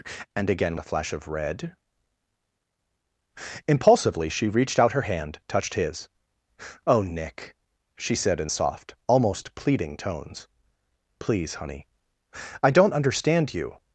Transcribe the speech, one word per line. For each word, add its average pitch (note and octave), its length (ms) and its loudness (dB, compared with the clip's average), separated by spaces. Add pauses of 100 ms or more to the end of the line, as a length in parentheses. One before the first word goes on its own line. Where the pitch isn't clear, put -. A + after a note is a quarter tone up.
(340)
And G2+ 140 0
again F2 300 0
a D2+ 40 -8
flash D#2 300 -4
of D2+ 160 -10
red? D#2 460 -6 (1900)
Impulsively C3 640 4
she G#2+ 200 -2
reached A#2+ 300 2
out A#2+ 140 6
her C3+ 100 0
hand, D#2+ 440 -6
touched - 280 -2
his. D#2+ 340 -4 (800)
"Oh, A#2+ 160 4
Nick!" E2 520 -8 (420)
she - 180 -4
said F2 260 0
in D#2 100 -4
soft, - 460 -4 (120)
almost A#2 480 2
pleading F#2+ 420 -2
tones. - 520 -10 (720)
"Please, F2+ 380 -2
Honey C#2+ 320 -12 (760)
I C3+ 80 6
don't F#3 240 6
understand D3+ 600 2
you. D2 220 -6 (200)